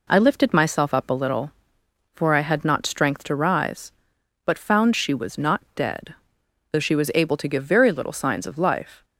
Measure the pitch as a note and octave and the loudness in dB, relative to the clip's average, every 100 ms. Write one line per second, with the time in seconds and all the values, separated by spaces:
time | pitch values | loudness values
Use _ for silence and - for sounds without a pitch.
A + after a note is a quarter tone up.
0 | _ F#3+ A#3+ - C4 E3 D#3+ - D3 C3 | _ 4 4 4 2 4 2 0 0 0
1 | - C3 C3+ A#2+ D3 _ _ _ _ _ | -2 -2 -2 -4 -6 _ _ _ _ _
2 | _ - D#3+ D3+ D3+ D3+ D#3 D3 - - | _ -2 2 2 2 -2 0 0 -2 0
3 | C#3+ C#3 - C#3+ D#3+ E3+ - - - _ | 0 0 -6 -2 0 0 -2 -6 -16 _
4 | _ _ _ _ - D#3+ - G#3+ A#3 A3+ | _ _ _ _ -4 -4 2 2 4 0
5 | - C#3 - - D3 F#3+ _ - A#2+ - | -2 -4 -4 -4 -2 -2 _ -6 -4 -4
6 | - - _ _ _ _ _ D#3 - D3+ | -14 -20 _ _ _ _ _ -4 0 0
7 | D3 E3 D#3+ D3+ D3 C#3+ C#3 G3+ C4 C#3+ | 0 0 0 -2 -2 -4 2 4 4 2
8 | - - C#3 G#2+ - D3 F3+ B2 - - | -8 -4 -2 -2 -6 -2 -2 -2 -8 -20
9 | _ | _